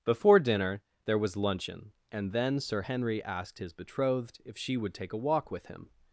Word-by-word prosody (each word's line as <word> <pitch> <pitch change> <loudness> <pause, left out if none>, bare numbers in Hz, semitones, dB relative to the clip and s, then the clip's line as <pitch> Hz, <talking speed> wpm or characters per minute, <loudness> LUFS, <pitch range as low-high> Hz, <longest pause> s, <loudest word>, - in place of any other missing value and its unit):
Before 200 - +8
dinner, 100 - 0 0.2
there 110 0 +2
was 105 -2 -1
luncheon; 100 +2 -3 0.2
and 100 -3 -5
then 130 +5 +1
Sir 110 -7 -3
Henry 115 0 -2
asked 90 -2 -7
his 90 -3 -9
betrothed 125 +7 -2
if - - -15
she 130 -1 -3
would 105 -7 -4
take 95 - -9
a - - -4
walk 150 +6 0
with - - -9
him. - - -16
110 Hz, 195 wpm, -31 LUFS, 100-130 Hz, 0.2 s, Before